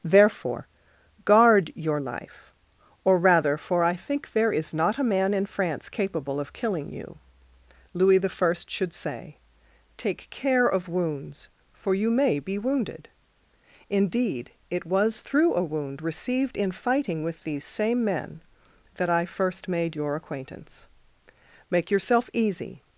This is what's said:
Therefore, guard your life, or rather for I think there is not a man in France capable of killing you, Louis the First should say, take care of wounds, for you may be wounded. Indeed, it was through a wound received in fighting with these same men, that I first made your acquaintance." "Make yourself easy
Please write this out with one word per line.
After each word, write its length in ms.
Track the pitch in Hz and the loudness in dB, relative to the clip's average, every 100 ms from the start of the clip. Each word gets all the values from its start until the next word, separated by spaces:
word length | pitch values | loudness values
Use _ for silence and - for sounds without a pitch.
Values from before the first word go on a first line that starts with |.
Therefore, 640 | 165 196 208 - 127 117 - _ _ _ _ _ | 6 6 6 2 -6 -6 -10 _ _ _ _ _
guard 460 | - 214 233 208 156 | 4 8 8 6 2
your 260 | - 156 147 | -6 -4 -2
life, 520 | 131 - - - - _ _ _ _ _ | -4 -8 -10 -20 -20 _ _ _ _ _
or 160 | 185 185 | 2 6
rather 380 | 185 170 147 139 | 6 6 4 -2
for 260 | - 175 | 0 2
I 120 | 170 | 2
think 360 | 180 - 285 - | -2 -4 -4 -2
there 200 | 220 226 | 0 0
is 220 | 156 160 | 0 -2
not 240 | 156 170 240 | 0 0 0
a 60 | |
man 300 | 254 190 190 | 0 2 2
in 120 | 202 | 0
France 440 | 196 - 180 139 - | -2 -2 -2 -2 -6
capable 500 | - 196 170 139 143 | -4 -2 -2 -4 -4
of 140 | 143 | -6
killing 380 | - 226 175 147 | -6 -4 -4 -6
you, 280 | 143 - - _ _ _ _ _ - _ | -8 -10 -14 _ _ _ _ _ -20 _
Louis 240 | 175 190 190 | 0 4 4
the 120 | 185 | 2
First 400 | - 175 170 - | 0 0 0 -8
should 240 | - 180 | -6 -6
say, 440 | - 156 120 139 - _ _ _ _ _ - | -4 -8 -8 -12 -20 _ _ _ _ _ -8
take 300 | 214 175 - | -6 -6 -12
care 360 | - 269 254 247 | -6 0 2 2
of 220 | 190 175 | 0 -2
wounds, 600 | 175 170 143 151 143 - _ _ | -2 -2 -4 -10 -14 -20 _ _
for 220 | _ 202 | _ -2
you 160 | 190 220 | 0 2
may 300 | 233 277 147 | 2 2 0
be 180 | 165 196 | -2 -4
wounded. 520 | 233 277 208 - - _ _ _ _ _ _ - _ | 0 0 -2 -8 -18 _ _ _ _ _ _ -20 _
Indeed, 600 | 202 196 240 240 131 - _ _ | 0 2 0 -2 -2 -8 _ _
it 140 | 175 | -6
was 340 | 165 190 220 220 | 0 0 0 -2
through 340 | - 277 330 | -2 2 4
a 100 | - | 2
wound 380 | 165 156 143 139 | -2 -4 -4 -4
received 560 | 160 160 - 254 262 | -6 -6 -4 -2 -2
in 160 | - 196 | -2 -4
fighting 540 | 185 240 269 285 160 | -2 0 0 0 -4
with 180 | 160 165 | -4 -6
these 220 | 165 147 | -6 -6
same 400 | - - 214 247 | -6 -2 0 0
men, 360 | 220 160 - 165 _ _ _ _ _ | 0 -2 -4 -14 _ _ _ _ _
that 140 | - 175 | -4 0
I 160 | 170 | 0
first 420 | 175 - 190 - - | 0 -2 -2 -2 -4
made 280 | 175 170 156 | -2 -2 -2
your 180 | 147 | -4
acquaintance." 720 | 147 - 139 135 - - - - _ _ _ - _ _ - _ | -4 -6 -10 -10 -14 -14 -16 -18 _ _ _ -20 _ _ -20 _
"Make 220 | 180 165 | -2 2
yourself 380 | 196 - 240 - | -2 4 2 2
easy 520 | 233 220 185 - - _ | 0 0 0 -10 -12 _